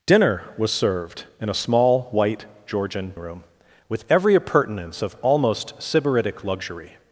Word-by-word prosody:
Dinner 195 +1 +5
was 110 0 0
served 90 -6 -2
in - - -6
a - - -2
small 125 +1 +3
white 105 0 0 0.2
Georgian 100 -2 -5
room, 85 0 -12 0.5
with 110 0 -6
every 200 +3 +5
appurtenance 105 - +1
of - - -5
almost 125 -2 +1
Sybaritic 135 -9 0
luxury. 95 -4 -7
110 Hz, 135 wpm, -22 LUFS, 95-130 Hz, 0.5 s, Dinner